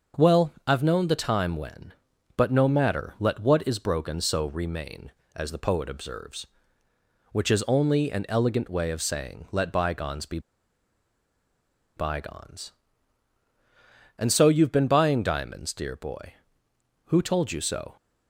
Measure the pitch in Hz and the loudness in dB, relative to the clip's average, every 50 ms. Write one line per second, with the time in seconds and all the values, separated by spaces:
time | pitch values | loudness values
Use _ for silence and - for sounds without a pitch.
0 | _ _ - - 151 170 170 170 170 151 _ - _ - 139 117 143 156 170 185 | _ _ 2 4 6 6 8 6 4 2 _ -8 _ 0 2 4 4 2 2 2
1 | 180 160 165 - - - 113 101 92 87 85 76 73 64 - - - 90 - _ | 2 0 0 -2 0 0 0 2 2 0 -2 -4 -6 -10 -12 -16 -20 -20 -20 _
2 | _ _ _ _ _ _ _ - 123 113 131 131 135 135 139 143 143 113 - - | _ _ _ _ _ _ _ 0 0 4 4 4 4 4 4 2 2 2 0 -2
3 | - - - - 104 107 - - 101 127 151 156 - 135 120 104 _ 101 85 80 | -6 -8 -8 -2 -2 -2 -2 0 4 4 4 4 4 -2 -4 -2 _ -2 -2 0
4 | 76 - 78 82 - - - 80 78 73 71 82 87 85 82 82 73 65 - - | -2 -4 -6 -4 -2 -2 -2 -2 -2 -2 -4 -4 -4 -4 -4 -6 -8 -10 -14 -16
5 | - - _ _ _ _ _ - 78 76 80 - - 104 95 80 69 - 67 69 | -18 -20 _ _ _ _ _ -8 -8 -8 -8 -4 -2 0 0 0 -2 -6 -10 -12
6 | - 69 62 50 - - - - - _ _ _ _ _ _ _ _ _ _ _ | -12 -12 -12 -14 -14 -14 -14 -16 -16 _ _ _ _ _ _ _ _ _ _ _
7 | _ _ _ _ _ _ - 107 101 - 113 101 - - 127 143 147 147 147 147 | _ _ _ _ _ _ -4 -4 2 2 2 2 4 2 2 2 4 2 2 2
8 | 147 - - 101 - - 113 113 120 120 110 120 - - 90 87 85 82 80 80 | 0 0 -2 -6 -4 -2 0 0 0 2 0 -2 -4 -2 -4 -2 -2 -2 -4 -4
9 | - - - 76 67 58 50 - 80 - - 95 95 85 - 90 87 87 82 - | -4 -6 -6 -6 -8 -10 -14 -16 -14 -6 -4 -4 -4 0 0 0 0 0 -2 -4
10 | 76 69 71 76 - _ 82 85 - _ _ _ _ _ _ _ _ _ _ _ | -6 -8 -8 -8 -8 _ -8 -10 -10 _ _ _ _ _ _ _ _ _ _ _
11 | _ _ _ _ _ _ _ _ _ _ _ _ _ _ _ _ _ _ _ - | _ _ _ _ _ _ _ _ _ _ _ _ _ _ _ _ _ _ _ -6
12 | 78 76 76 76 - 50 50 50 50 50 - - - - _ _ _ _ _ _ | -6 -4 -4 -6 -8 -12 -16 -16 -20 -20 -18 -16 -16 -18 _ _ _ _ _ _
13 | _ _ _ _ _ _ _ _ _ _ _ _ _ _ _ _ _ _ _ - | _ _ _ _ _ _ _ _ _ _ _ _ _ _ _ _ _ _ _ -20
14 | - _ _ - 113 120 - - 160 156 156 151 160 135 - 139 139 123 139 147 | -20 _ _ -2 0 0 4 6 6 6 8 6 4 4 4 2 4 4 4 4
15 | 160 151 143 123 92 90 78 71 67 58 - 50 - - - - - 65 64 - | 4 4 2 0 0 0 -2 -2 -4 -8 -12 -12 -12 -12 -8 -8 -8 -8 -8 -8
16 | - 73 60 - - - - _ _ _ _ _ _ _ _ _ _ _ _ _ | -10 -10 -10 -10 -14 -18 -20 _ _ _ _ _ _ _ _ _ _ _ _ _
17 | _ _ - 175 180 - 185 180 156 - - 73 - - - - - - - _ | _ _ 0 0 2 2 -2 -2 -2 -2 -4 -6 -4 -4 -6 -6 -8 -12 -18 _
18 | _ _ _ _ _ | _ _ _ _ _